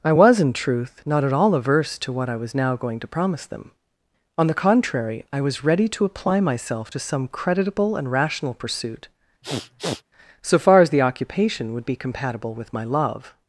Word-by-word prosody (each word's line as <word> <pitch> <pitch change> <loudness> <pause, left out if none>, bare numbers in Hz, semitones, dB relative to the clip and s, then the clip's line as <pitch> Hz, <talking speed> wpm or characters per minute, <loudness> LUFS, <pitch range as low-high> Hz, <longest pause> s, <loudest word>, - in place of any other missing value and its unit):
I 155 +1 +3
was 210 +7 +9
in 135 -7 +3
truth 125 +1 -4
not 150 -1 +2
at 135 -1 0
all 200 +6 +4
averse 145 +2 +1
to 130 - -5
what 130 0 -3
I 120 - -3
was 115 0 -8
now 130 -2 0
going 120 -2 -6
to - - -11
promise 175 -2 -3
them. - - -14 0.7
On 165 - +4
the 160 - +2
contrary, 155 - +1
I 140 - -2
was 140 -1 -2
ready 165 +9 +3
to 210 -1 0
apply 195 0 -1
myself 120 - -3
to 140 - -8
some 135 -1 -4
creditable 195 +6 -1
and 130 -9 -5
rational 140 0 -1
pursuit, 120 0 -7 1.4
so 175 - +3
far 190 -1 +9
as 170 -3 +6
the 145 -3 +3
occupation 130 - -1
would 120 0 -7
be 130 +1 -4
compatible 120 -3 -6
with 115 0 -12
my 110 -2 -6
love. 135 +1 -3
140 Hz, 190 wpm, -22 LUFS, 125-175 Hz, 1.4 s, was